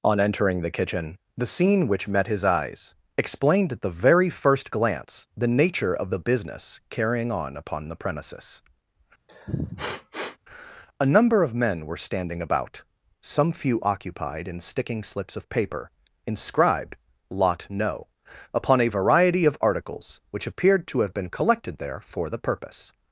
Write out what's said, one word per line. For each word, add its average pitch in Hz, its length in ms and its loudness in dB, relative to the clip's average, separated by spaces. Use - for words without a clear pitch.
On 104 160 4
entering 101 420 2
the 85 120 -2
kitchen, 87 460 -4
the 123 80 -2
scene 185 420 4
which 98 200 0
met 98 180 2
his 104 180 -2
eyes, 85 520 0
explained 165 520 2
at 117 100 -6
the 92 140 -4
very 165 360 6
first - 420 2
glance 104 640 -2
the 117 120 0
nature 123 460 2
of 92 160 -4
the 95 100 -2
business 95 600 -4
carrying 117 440 -2
on 73 240 -4
upon 76 320 -8
the 82 80 -8
premises. - 640 -8
A 139 60 2
number 208 380 6
of 113 100 -2
men 101 320 0
were 82 160 -8
standing 87 400 -4
about, 73 400 -2
some 160 300 2
few 127 320 0
occupied 85 640 -4
in 87 120 -8
sticking 113 440 -4
slips - 320 -6
of - 140 -10
paper 92 420 -2
inscribed" 110 680 0
Lot 92 400 0
No.," 98 380 -4
upon 127 300 4
a 120 60 4
variety 151 580 4
of 147 160 2
articles - 680 -2
which - 180 -6
appeared 190 400 2
to 123 140 0
have 101 100 0
been 92 160 -4
collected 175 500 -2
there 71 220 -8
for 82 300 -6
the 113 100 -6
purpose. - 540 -6